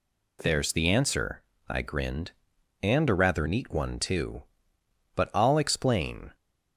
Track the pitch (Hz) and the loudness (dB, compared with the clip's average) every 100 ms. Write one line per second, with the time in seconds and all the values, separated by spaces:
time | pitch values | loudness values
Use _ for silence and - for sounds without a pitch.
0 | _ _ _ _ 85 76 71 82 82 107 | _ _ _ _ 0 0 0 0 2 2
1 | 143 - 52 - _ _ - 60 62 73 | 2 -2 -4 -8 _ _ -6 -6 -4 -4
2 | 65 67 90 _ _ _ _ _ 95 135 | -4 -6 -8 _ _ _ _ _ 0 2
3 | 156 90 92 82 76 104 80 80 65 62 | 2 4 4 4 0 -2 -2 -4 -4 -6
4 | - 92 60 62 - _ _ _ _ _ | -4 -2 -4 -10 -16 _ _ _ _ _
5 | _ - 92 98 120 151 147 - 131 107 | _ -4 -2 2 4 4 0 0 0 0
6 | 65 55 - _ _ _ _ | -2 -8 -16 _ _ _ _